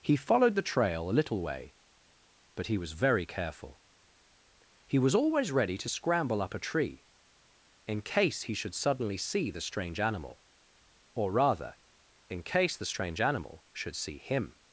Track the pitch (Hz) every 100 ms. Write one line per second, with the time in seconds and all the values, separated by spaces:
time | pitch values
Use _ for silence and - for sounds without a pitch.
0 | - 147 - 240 247 196 - - 104 82
1 | 85 113 156 107 80 65 64 _ _ _
2 | _ _ _ _ _ - 113 104 85 80
3 | 135 113 85 - 82 - 69 - _ _
4 | _ _ _ _ _ _ _ _ _ 139
5 | 131 185 311 311 220 135 101 92 - -
6 | 165 170 147 107 95 98 - 165 110 65
7 | _ _ _ _ _ _ _ _ - 107
8 | - - 185 - - 104 98 - 143 131
9 | 110 98 - 208 131 85 - - 87 85
10 | 107 104 67 - _ _ _ _ _ _
11 | _ - 101 104 139 98 60 - _ _
12 | _ _ _ 90 - 180 180 - - -
13 | 90 82 120 131 67 80 _ - - -
14 | - 71 - 135 80 - _